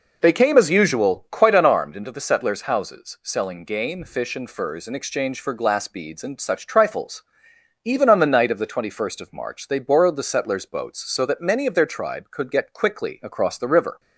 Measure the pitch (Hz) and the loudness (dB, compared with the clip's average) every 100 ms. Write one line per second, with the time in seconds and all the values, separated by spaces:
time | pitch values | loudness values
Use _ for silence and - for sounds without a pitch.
0 | _ _ - 165 269 277 160 190 202 127 | _ _ 2 6 6 6 6 2 2 2
1 | 101 90 _ - 220 196 156 98 73 87 | 2 0 _ 4 6 6 4 2 -2 -10
2 | 113 123 - 127 120 101 - 117 87 - | -12 -12 -2 0 0 -4 -2 -4 -4 -16
3 | - - - 120 95 87 85 107 123 175 | -20 -16 -6 -4 -4 -8 -8 -6 -4 -8
4 | - 131 120 131 120 - 85 80 110 135 | -8 -6 -4 -6 -10 -6 -6 -6 -10 -10
5 | - 143 135 131 - 113 113 104 - 92 | -6 -4 -4 -4 -8 -2 0 0 -4 -12
6 | 78 156 131 139 - - - 220 214 90 | -12 -12 -12 -10 -6 -6 0 2 2 0
7 | - - _ _ _ _ _ _ 226 262 | -8 -14 _ _ _ _ _ _ -4 2
8 | 262 202 151 127 117 101 107 - 107 - | 6 6 6 4 2 0 -4 -4 -6 -6
9 | 90 - 90 71 57 - - 139 127 147 | -6 -6 -14 -12 -12 -12 -6 -6 2 4
10 | 180 147 - 127 110 95 95 80 62 - | 4 2 -4 -4 -2 -4 -4 -8 -8 -12
11 | - - 127 - 170 233 277 175 151 - | -10 -4 -2 -2 0 0 0 0 0 -2
12 | 80 127 - - 131 135 - - 208 208 | -8 -8 -12 -10 -2 -2 -4 -2 -2 -2
13 | 95 - 110 - 92 - 123 160 - - | -8 -8 -14 -2 -2 -2 2 2 2 -12
14 | _ | _